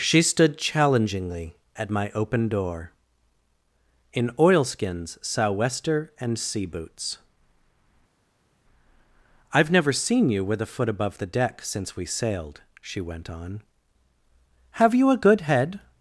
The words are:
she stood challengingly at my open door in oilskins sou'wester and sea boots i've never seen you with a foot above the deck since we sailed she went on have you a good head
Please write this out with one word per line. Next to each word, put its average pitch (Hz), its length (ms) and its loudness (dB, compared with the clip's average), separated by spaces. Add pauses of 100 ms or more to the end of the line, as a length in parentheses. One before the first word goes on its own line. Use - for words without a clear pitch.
she 165 220 4
stood 160 340 2
challengingly 98 1000 0 (180)
at 104 160 -6
my 104 240 -2
open 113 340 -2
door 87 420 -4 (1200)
in 120 280 -2
oilskins 123 840 2
sou'wester 127 1000 -2
and 117 200 -4
sea - 260 -6
boots - 540 -12 (2250)
i've 151 180 4
never 160 200 4
seen 226 380 2
you 98 160 0
with 107 160 -2
a 110 60 -4
foot 120 200 -4
above 104 300 -4
the 104 80 -6
deck 120 380 -2
since - 320 -8
we 92 100 -8
sailed 87 560 -6 (180)
she - 220 -10
went 82 260 -10
on 87 360 -12 (1120)
have 226 200 4
you 262 160 4
a 254 80 4
good 208 240 6
head 156 380 0 (220)